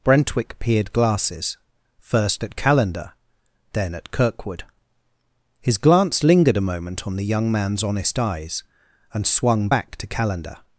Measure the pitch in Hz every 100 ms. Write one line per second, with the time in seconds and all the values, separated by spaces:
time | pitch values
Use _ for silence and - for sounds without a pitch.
0 | - 139 - 127 - - 113 110 104 117
1 | 117 101 - 87 - - _ _ _ _
2 | _ 117 104 - 107 - 135 143 101 85
3 | 82 _ _ _ _ _ _ 110 92 87
4 | - - 120 - 104 87 - _ _ _
5 | _ _ _ _ _ _ - 107 147 175
6 | 196 - 151 180 147 101 98 87 87 90
7 | 98 95 101 107 113 110 98 101 107 101
8 | 90 - 113 82 80 - _ _ _ _
9 | _ 107 104 - 123 110 104 123 - -
10 | 101 - 113 90 76 - _